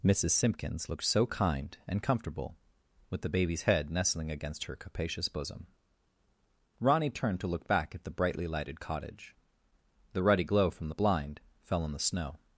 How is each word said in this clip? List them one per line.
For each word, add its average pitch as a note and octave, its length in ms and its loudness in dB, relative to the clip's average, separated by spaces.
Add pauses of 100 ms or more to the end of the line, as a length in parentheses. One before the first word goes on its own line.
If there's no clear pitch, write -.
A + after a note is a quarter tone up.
Missus - 300 4
Simpkins - 560 -2
looked - 140 -6
so A#2 240 4
kind D2+ 500 0 (100)
and G2 140 0
comfortable, - 540 -2 (560)
with - 100 -4
the F2+ 80 -4
baby's E2+ 340 0
head D#2 280 2
nestling E2 400 -2
against D2+ 320 -6
her C#2 120 -8
capacious - 540 -6
bosom. D#2 380 -8 (1120)
Ronnie C#3+ 320 4
turned G2 300 -2
to G#2 60 -4
look E2+ 200 -4
back F2 260 2
at - 100 -12
the F2 80 -8
brightly F2 360 0
lighted D#2+ 320 -4
cottage. - 560 -8 (800)
The F#2 100 0
ruddy F#2+ 200 6
glow F#2+ 280 4
from D#2+ 180 -6
the D#2 60 -4
blind, D#2 480 0 (200)
fell F2 220 -2
on D2+ 100 -2
the D2+ 60 -8
snow. D#2 400 -4 (180)